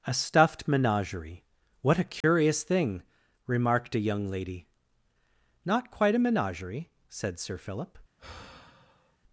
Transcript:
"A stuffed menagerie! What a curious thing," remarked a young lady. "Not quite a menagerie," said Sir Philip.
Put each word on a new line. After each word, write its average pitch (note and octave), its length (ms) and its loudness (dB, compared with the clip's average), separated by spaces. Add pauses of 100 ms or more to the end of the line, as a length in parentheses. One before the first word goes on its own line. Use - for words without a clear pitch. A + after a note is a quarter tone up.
"A B2+ 60 -2
stuffed - 540 2
menagerie! G2+ 760 0 (380)
What D#3+ 180 2
a E3+ 40 0
curious D#3 600 2
thing," C3 400 0 (440)
remarked A#2+ 480 2
a A#2 40 2
young G#2 300 -2
lady. F#2 380 -8 (960)
"Not A3+ 280 -2
quite G#3 240 2
a A#3+ 40 2
menagerie," A2+ 680 -2 (200)
said F#2 300 -6
Sir - 180 -8
Philip. G#2 420 -10 (1300)